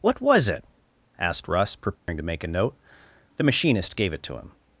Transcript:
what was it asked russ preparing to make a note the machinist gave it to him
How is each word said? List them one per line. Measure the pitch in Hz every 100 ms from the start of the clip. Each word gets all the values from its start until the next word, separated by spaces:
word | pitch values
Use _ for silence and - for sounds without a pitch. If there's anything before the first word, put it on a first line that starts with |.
what | 208 -
was | 269 247 110
it | 71 _ _ _ _ _ -
asked | 87 82 -
russ | 87 101
preparing | - 104 - - 80
to |
make | 80 82
a | 85
note | 87 120 - _ - - _ _ -
the |
machinist | 147 - 170 110 -
gave | - 98
it | 76
to | - 62
him | 62 _ _ _